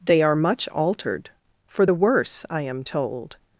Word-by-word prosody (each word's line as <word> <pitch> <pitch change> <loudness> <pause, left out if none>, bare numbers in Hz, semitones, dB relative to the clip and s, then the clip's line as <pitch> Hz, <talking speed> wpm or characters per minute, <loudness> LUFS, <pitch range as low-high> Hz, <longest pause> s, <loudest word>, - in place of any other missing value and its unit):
They 170 -2 +5
are 155 -1 +4
much 170 +10 +1
altered 175 +7 -3 0.4
for 200 - +2
the 190 -1 +5
worse, 205 +9 +2
I 160 -2 -3
am 130 -1 -7
told. 130 - -6
165 Hz, 165 wpm, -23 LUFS, 155-195 Hz, 0.4 s, They